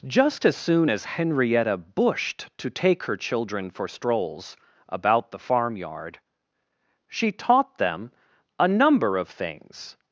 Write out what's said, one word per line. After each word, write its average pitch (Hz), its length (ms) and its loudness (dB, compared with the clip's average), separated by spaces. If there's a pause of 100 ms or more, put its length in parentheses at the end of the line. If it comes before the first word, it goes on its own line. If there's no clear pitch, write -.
Just 254 400 2
as 170 120 4
soon 165 320 2
as 107 320 -2
Henrietta 117 560 2
bushed - 720 -2 (100)
to 123 120 -8
take 180 340 0
her 104 140 -4
children 101 520 -4
for 95 160 -6
strolls 92 720 -4 (320)
about 107 440 0
the 95 80 -14
farmyard 90 800 -4 (880)
she 220 240 -2
taught - 460 2
them 92 340 -2 (480)
a 180 80 4
number 202 480 4
of 90 140 -2
things. - 680 -10 (160)